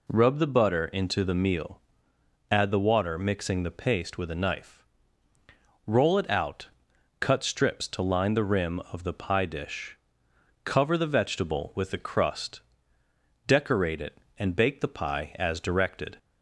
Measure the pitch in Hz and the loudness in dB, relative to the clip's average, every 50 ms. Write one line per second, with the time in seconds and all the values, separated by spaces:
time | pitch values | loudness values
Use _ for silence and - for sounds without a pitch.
0 | _ - - 110 117 127 143 147 165 147 127 127 110 98 87 82 82 73 - 95 | _ 0 4 4 4 4 4 2 -2 2 4 4 4 4 2 0 -2 -2 -2 -2
1 | 95 90 - 101 95 90 90 90 92 98 90 80 - - - _ _ _ _ _ | -2 0 0 0 0 2 2 2 2 2 2 0 -4 -8 -12 _ _ _ _ _
2 | _ _ _ _ _ _ _ _ _ _ 107 104 101 101 104 98 98 107 113 110 | _ _ _ _ _ _ _ _ _ _ 2 2 2 2 2 2 2 4 2 2
3 | 92 85 82 82 95 101 101 - - - 95 90 87 85 - - - 131 120 90 | 2 0 -4 -2 -2 -2 -2 -2 -2 -2 -2 -2 -2 -4 -6 -4 -2 -2 -2 -2
4 | 82 - - - 87 82 82 85 92 95 80 73 - - - _ _ _ _ _ | -2 -8 -8 -8 -6 -6 -4 -2 0 -2 -2 -4 -8 -20 -20 _ _ _ _ _
5 | _ _ _ _ _ _ _ _ _ - - _ _ _ _ _ _ - 107 123 | _ _ _ _ _ _ _ _ _ -20 -20 _ _ _ _ _ _ 2 4 4
6 | 139 165 185 202 185 - 101 95 80 71 71 - - - _ _ _ _ _ _ | 4 4 2 0 0 0 0 0 0 -2 -8 -12 -18 -20 _ _ _ _ _ _
7 | _ _ _ _ - - 135 123 - - - - 135 113 - - - - - - | _ _ _ _ 0 0 0 2 0 -6 0 2 0 0 0 -4 -10 -10 -4 -2
8 | 92 95 92 90 95 104 107 113 107 95 104 95 87 85 87 87 - - - 87 | 0 0 2 2 2 2 2 2 2 2 2 2 2 0 -4 -6 -8 -8 -12 -6
9 | 87 - - - - - 98 98 95 82 76 73 73 - - - - - - _ | -6 -6 -8 -8 -4 -2 0 0 0 -2 -6 -10 -10 -10 -10 -12 -12 -14 -18 _
10 | _ _ _ _ _ _ _ _ _ _ _ _ _ - - 139 139 151 170 165 | _ _ _ _ _ _ _ _ _ _ _ _ _ 2 2 2 4 4 2 0
11 | 165 151 143 120 101 - - - 92 80 78 71 - - - 98 95 - - 90 | 0 2 2 2 2 0 -2 -4 -2 -2 -2 -4 -4 -6 -4 -6 -4 -4 -6 -8
12 | - - - 110 87 76 - - - - - - _ _ _ _ _ _ _ _ | -8 -4 0 0 0 0 0 -6 -12 -12 -12 -18 _ _ _ _ _ _ _ _
13 | _ _ _ _ _ _ _ _ _ - 135 147 147 - 135 101 90 82 80 76 | _ _ _ _ _ _ _ _ _ 2 2 2 4 2 0 2 2 0 -2 -6
14 | 76 - - _ _ _ _ - 104 95 87 95 113 135 - - - - - - | -8 -10 -10 _ _ _ _ -4 -2 -2 2 4 2 2 2 -2 -6 -6 -4 -6
15 | - 73 71 73 76 - - - 90 85 82 85 - 92 87 92 95 90 - - | -4 -2 -2 -4 -4 -8 -6 -4 -2 -2 -2 -2 -4 0 2 2 0 0 -2 -10
16 | - - - - _ _ _ _ | -12 -12 -12 -18 _ _ _ _